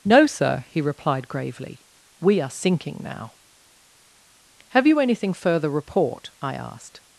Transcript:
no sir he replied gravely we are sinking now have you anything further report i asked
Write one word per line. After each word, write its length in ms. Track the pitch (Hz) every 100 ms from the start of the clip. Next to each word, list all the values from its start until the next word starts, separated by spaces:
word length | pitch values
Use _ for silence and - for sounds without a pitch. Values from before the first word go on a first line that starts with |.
no 220 | 202 247 302
sir 380 | - 131 131 -
he 120 | 170
replied 460 | 147 139 156 131 127
gravely 540 | 135 131 123 - 135 _ _ _ _
we 200 | 175 202
are 100 | 135
sinking 500 | - 185 175 - -
now 320 | - - 110 _ _ _ _ _ _ _ _ _ _ _ _ _ -
have 160 | 254 277
you 120 | 302
anything 340 | 262 220 196
further 360 | 175 185 165 151
report 600 | 147 - 202 143 - - _
i 120 | 139
asked 480 | 131 120 113 - - _